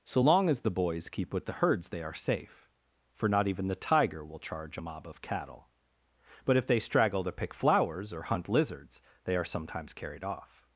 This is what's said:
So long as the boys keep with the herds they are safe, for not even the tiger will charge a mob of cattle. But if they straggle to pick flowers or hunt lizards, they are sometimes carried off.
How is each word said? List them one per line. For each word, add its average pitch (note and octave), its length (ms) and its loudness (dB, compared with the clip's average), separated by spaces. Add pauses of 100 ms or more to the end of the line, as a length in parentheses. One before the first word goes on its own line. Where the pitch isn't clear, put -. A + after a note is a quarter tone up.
So - 180 2
long E3+ 300 6
as C3+ 120 0
the A2 80 2
boys F2 400 -2
keep F2+ 220 -4
with F#2 140 -2
the - 80 -6
herds C3 360 0
they E2+ 120 -6
are D#2+ 120 -6
safe, - 560 -4 (420)
for - 160 -2
not G2+ 200 4
even F#2+ 200 0
the F#2+ 80 0
tiger A2 480 0
will D#2 160 -12
charge D#2 380 -8
a F2 40 -8
mob D#2+ 280 -10
of D#2+ 140 -14
cattle. C#2+ 480 -8 (760)
But B2+ 120 4
if B2+ 100 2
they A#2+ 120 4
straggle G2 460 2
to F2+ 80 -2
pick - 200 -6
flowers A2 600 2
or E2 100 -8
hunt F2+ 260 -2
lizards, G2+ 520 0 (240)
they F#2 100 0
are F2 100 2
sometimes D#2+ 480 -6
carried D2 300 -10
off. - 420 -10 (100)